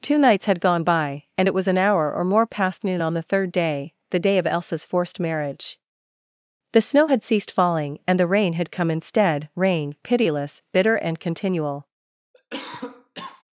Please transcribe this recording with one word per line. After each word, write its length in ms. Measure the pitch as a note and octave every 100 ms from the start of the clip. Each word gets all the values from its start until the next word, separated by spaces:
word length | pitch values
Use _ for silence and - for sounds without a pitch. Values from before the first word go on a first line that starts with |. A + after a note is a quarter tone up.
Two 160 | - D4
nights 300 | C4+ G3+ -
had 120 | F3+
gone 240 | F#3+ E3+
by, 420 | E3 E3+ D3 C#3+ _ -
and 100 |
it 80 | F#3+
was 140 | F#3+ F#3
an 100 | F#3
hour 360 | G3 F#3+ D3+
or 100 | -
more 240 | F3+ G#3 A3+
past 380 | - F#3 -
noon 180 | G3 F3+
on 140 | E3
the 80 | E3
third 280 | - G3 F#3
day, 440 | F3+ E3 C#3+ D3 _ _
the 80 | F3+
day 180 | F#3+ G3
of 80 |
Elsa's 400 | E3 E3+ - D#3
forced 340 | - F3+ F3 -
marriage. 600 | E3+ D#3+ C#3+ C3 - - _ _ _ _ _ _ _ _ _
The 100 | A3+
snow 260 | - C#4
had 180 | D#4 C4+
ceased 280 | - G#3+ -
falling 480 | - F3 E3 D3 D3
and 140 | - F#3
the 80 | F3
rain 280 | G3+ G3
had 180 | E3 F3
come 180 | - E3
instead, 580 | D#3+ - - G3 D3 D#3
rain, 400 | - F#3+ E3+ D3 D3
pitiless, 580 | - A#3+ G#3 D3 C#3+ - _
bitter 240 | F3+ G#3 A3+
and 240 | - E3
continual. 680 | F3 E3 G3 F3 D3+ C#3+ - _ _ _ _ _ _ - - - B3 - _ - - - _